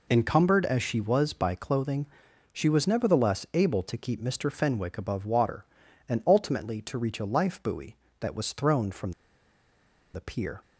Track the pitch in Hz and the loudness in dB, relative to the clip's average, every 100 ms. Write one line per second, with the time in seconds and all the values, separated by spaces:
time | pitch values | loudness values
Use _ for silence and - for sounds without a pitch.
0 | _ 120 113 156 180 196 175 127 - 113 | _ 2 4 4 6 4 2 -2 -2 -4
1 | 107 127 151 - 90 92 - 135 135 139 | 0 2 0 0 -2 -2 -2 -2 0 -4
2 | 147 - _ _ _ - 156 151 185 233 | -6 -12 _ _ _ -2 2 2 2 2
3 | 240 160 110 98 - 165 190 101 - - | 4 4 4 0 -2 0 2 0 -2 -8
4 | - 110 120 - 147 - 151 117 90 - | -6 -4 -4 -4 -6 -2 -2 0 -4 -6
5 | 98 98 104 117 113 - _ _ - _ | -4 -4 0 0 0 -2 _ _ -20 _
6 | - 117 175 202 - 120 107 110 107 123 | -4 -2 4 4 4 -6 -4 -8 -6 -4
7 | 117 - 101 127 185 - 113 82 67 - | -4 -4 -2 0 0 -2 -4 -4 -10 -18
8 | _ _ 110 110 - - 143 147 101 - | _ _ -8 -6 -8 -2 0 2 0 -4
9 | 95 - _ _ _ _ _ _ _ _ | -8 -10 _ _ _ _ _ _ _ _
10 | _ 90 - - 87 101 _ | _ -12 -8 -6 -6 -8 _